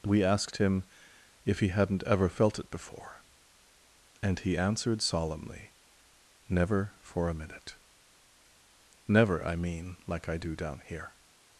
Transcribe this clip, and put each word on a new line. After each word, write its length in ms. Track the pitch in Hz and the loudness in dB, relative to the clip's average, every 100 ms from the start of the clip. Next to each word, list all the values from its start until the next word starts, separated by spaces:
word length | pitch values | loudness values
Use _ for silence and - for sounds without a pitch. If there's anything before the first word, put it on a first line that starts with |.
We 200 | 101 104 | 4 4
asked 340 | 92 101 - - | 6 2 0 0
him 300 | 101 95 - - - - - _ | 2 2 -2 -20 -20 -20 -20 _
if 160 | - 98 | -2 2
he 100 | 101 | 2
hadn't 340 | 98 98 95 | 2 2 0
ever 260 | - 98 92 | 2 2 2
felt 280 | - 107 - | 4 2 2
it 120 | - | -10
before; 560 | 92 - - - - - - _ _ _ _ _ _ _ - | -12 -12 -16 -16 -20 -20 -20 _ _ _ _ _ _ _ -4
and 160 | 101 90 | -2 0
he 180 | 95 82 | 0 0
answered 440 | 92 110 123 110 | 0 0 -2 -2
solemnly," 720 | - 85 80 78 - - - _ _ _ _ _ _ _ - | 0 -2 -2 -6 -10 -16 -18 _ _ _ _ _ _ _ -2
Never 460 | 90 87 101 101 - | 0 2 2 0 -8
for 260 | - 90 85 | -8 -2 -2
a 60 | |
minute. 420 | 80 78 - - - _ _ _ _ _ _ _ _ _ _ _ _ - | -2 -10 -14 -18 -20 _ _ _ _ _ _ _ _ _ _ _ _ 4
Never, 380 | 104 113 85 82 | 6 6 2 -2
I 100 | 85 | -4
mean, 420 | 87 82 90 87 - | -4 -6 -10 -12 -8
like 220 | 85 - | -6 -4
I 80 | 82 | -4
do 180 | 85 78 | -4 -6
down 260 | 82 65 - | -8 -8 -12
here. 300 | 80 76 - _ _ _ | -12 -12 -18 _ _ _